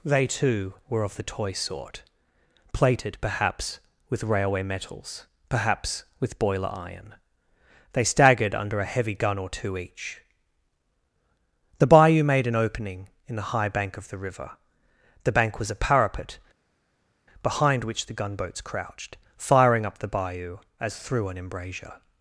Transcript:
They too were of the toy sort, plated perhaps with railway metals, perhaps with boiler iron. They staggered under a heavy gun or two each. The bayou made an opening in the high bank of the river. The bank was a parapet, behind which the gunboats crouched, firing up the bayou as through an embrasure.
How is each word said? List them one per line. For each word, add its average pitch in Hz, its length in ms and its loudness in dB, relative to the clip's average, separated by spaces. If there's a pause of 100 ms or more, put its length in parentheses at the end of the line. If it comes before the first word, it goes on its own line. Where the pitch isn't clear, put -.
They 139 220 2
too 107 480 -2 (160)
were 113 140 -2
of 101 120 -6
the 113 80 -10
toy 101 280 -6
sort, - 500 -8 (720)
plated 123 480 0
perhaps - 580 -4 (300)
with 117 140 -4
railway 98 400 0
metals, - 640 -10 (200)
perhaps - 580 -2 (140)
with - 200 -4
boiler 95 340 0
iron. 90 420 -14 (760)
They 127 100 0
staggered 117 520 4
under 104 240 -4
a 98 120 -4
heavy 110 220 -2
gun 101 240 -2
or 95 120 -8
two 95 280 -6
each. - 440 -12 (1600)
The 160 80 6
bayou 160 380 10
made 139 240 2
an 117 80 0
opening 104 540 -2 (180)
in 120 80 -8
the 104 180 -6
high 107 160 0
bank 101 260 -2
of - 140 -14
the 101 80 -10
river. 92 340 -10 (720)
The 127 80 2
bank 110 280 2
was 107 100 -4
a 107 60 -4
parapet, - 640 0 (1000)
behind 135 420 2
which 110 220 -4
the - 80 -12
gunboats 101 480 -6
crouched, - 560 -10 (180)
firing 120 520 4
up - 120 -8
the 104 100 -6
bayou 90 500 -6 (200)
as 113 200 -6
through 110 300 -4
an 90 100 -8
embrasure. 90 640 -10 (200)